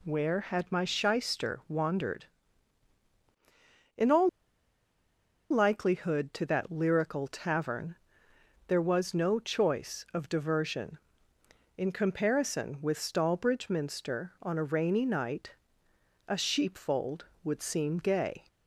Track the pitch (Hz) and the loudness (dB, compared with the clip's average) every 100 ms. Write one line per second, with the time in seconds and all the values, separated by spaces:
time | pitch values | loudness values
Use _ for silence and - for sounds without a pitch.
0 | 170 151 151 185 - 180 175 180 180 - | -2 -2 0 -2 -2 -4 0 -2 0 0
1 | 208 233 - - 113 - - 156 156 185 | 2 2 -2 -4 -4 -4 -4 -2 0 0
2 | 123 - - _ _ _ _ _ _ _ | -2 -4 -10 _ _ _ _ _ _ _
3 | _ _ _ _ _ _ _ _ _ - | _ _ _ _ _ _ _ _ _ 0
4 | 240 311 370 _ _ _ _ _ _ _ | 4 6 4 _ _ _ _ _ _ _
5 | _ _ _ _ _ 247 208 214 190 180 | _ _ _ _ _ 4 4 4 0 0
6 | 180 151 143 - 156 147 - 165 160 165 | 0 -2 -2 -6 0 0 -2 0 2 2
7 | 160 143 139 - 185 156 127 120 165 - | 2 -4 -6 -6 -2 -2 -2 -6 -6 -12
8 | _ _ _ _ _ _ - 180 170 180 | _ _ _ _ _ _ 0 2 4 2
9 | 180 170 170 220 - - 190 135 143 - | 2 0 2 2 0 2 2 2 -6 -12
10 | - 170 143 160 147 156 156 135 104 156 | -6 -8 -2 -2 0 0 0 -4 -6 -12
11 | _ _ _ _ _ - _ - 185 180 | _ _ _ _ _ -20 _ -4 -2 0
12 | 196 185 214 269 277 - 117 139 151 156 | -2 2 2 2 0 -4 -6 -4 -2 -2
13 | - - 165 175 240 254 - 175 143 - | -2 0 2 2 0 -2 -2 -2 -2 -6
14 | - 120 175 _ - 165 151 160 165 202 | -4 -4 -6 _ -4 -2 0 0 2 2
15 | 254 175 120 151 - - _ _ _ _ | 0 0 -2 -6 -10 -20 _ _ _ _
16 | _ _ - 196 - - 190 - - 135 | _ _ -6 -2 0 0 -2 -4 -2 0
17 | 127 156 - _ 156 147 - 170 147 170 | -2 -8 -12 _ -4 -4 -2 -2 0 0
18 | 196 190 117 - - _ | 0 0 0 -4 -18 _